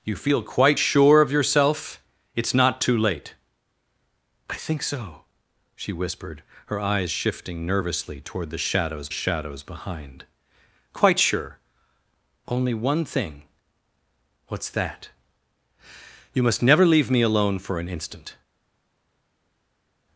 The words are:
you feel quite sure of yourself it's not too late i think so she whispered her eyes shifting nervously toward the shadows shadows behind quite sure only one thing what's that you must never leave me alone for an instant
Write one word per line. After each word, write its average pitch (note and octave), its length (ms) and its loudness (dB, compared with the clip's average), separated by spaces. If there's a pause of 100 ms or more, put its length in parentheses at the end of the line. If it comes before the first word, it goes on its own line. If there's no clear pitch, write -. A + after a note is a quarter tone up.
you G#2+ 120 -4
feel C#3 260 0
quite C3+ 380 2
sure C#3+ 440 6
of C3+ 120 2
yourself D3 680 0 (340)
it's - 200 -2
not B2+ 260 2
too B2 160 2
late G#2 380 -2 (1120)
i - 60 -6
think D#3 260 -4
so G#2 440 -8 (500)
she - 180 -8
whispered E2+ 520 -6 (220)
her G#2 120 -2
eyes G2+ 320 0
shifting E2+ 560 -4
nervously E2+ 540 -4
toward E2+ 300 -8
the D#2 80 -8
shadows D#2 520 -4
shadows D2+ 520 -4
behind D#2 640 -12 (640)
quite F#3 280 2
sure D2 400 -2 (880)
only B2+ 240 0
one C#3 320 -2
thing D2+ 380 -6 (1040)
what's - 240 -8
that F2+ 360 -4 (1300)
you B2+ 80 2
must A#2+ 200 2
never D3+ 240 6
leave D#3 240 4
me B2 120 4
alone G#2 360 2
for F2+ 220 -4
an F2 80 -4
instant E2+ 480 -10 (1800)